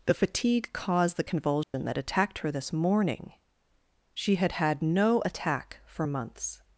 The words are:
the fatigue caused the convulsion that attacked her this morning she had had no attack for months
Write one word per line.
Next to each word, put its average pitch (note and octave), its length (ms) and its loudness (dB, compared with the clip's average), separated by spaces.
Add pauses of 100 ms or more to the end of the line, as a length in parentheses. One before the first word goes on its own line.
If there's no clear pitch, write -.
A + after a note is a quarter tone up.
the F3 60 4
fatigue A#3 600 0
caused F3 440 0
the - 80 -2
convulsion D3 640 -2
that A#2+ 100 -2
attacked F#3 420 -2
her D#3 120 -2
this C#3+ 220 -6
morning F3 600 0 (800)
she - 240 2
had F3 160 0
had D3+ 300 0
no G3+ 420 4
attack - 640 -4
for - 200 -4
months C3+ 600 -6 (140)